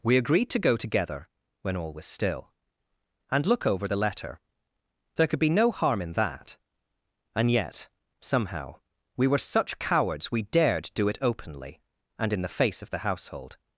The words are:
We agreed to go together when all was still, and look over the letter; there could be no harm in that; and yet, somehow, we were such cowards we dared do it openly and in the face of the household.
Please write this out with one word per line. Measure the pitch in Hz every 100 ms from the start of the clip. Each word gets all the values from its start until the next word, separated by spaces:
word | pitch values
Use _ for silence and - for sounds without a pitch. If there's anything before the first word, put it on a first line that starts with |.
We | 117 127
agreed | 123 170 247
to | 226
go | 156 117
together | 113 104 87 71 - _ _ _
when | 98 92
all | 80
was | 78
still, | - - 101 71 - _ _ _ _ _ _ _ _
and | 139
look | 156 240
over | 123 95
the | 95
letter; | 101 104 - 67 62 _ _ _ _ _ _ _ -
there | 160
could | 139
be | 156
no | 175 233
harm | - 156 110
in | 85
that; | 85 101 131 - - _ _ _ _ _ _ _
and | 110 120
yet, | 117 85 - - _ _ _
somehow, | - 131 98 85 69 - _ _ _ -
we | 131
were | 139
such | - 220 - -
cowards | - 170 104 78 -
we | 117
dared | 101 165 151 85 -
do | - 104
it | -
openly | 127 117 - 71 67 - _ _ _ -
and | 110
in | 101
the | 90
face | - 123 -
of | -
the | 87
household. | 104 92 - 71 65 - _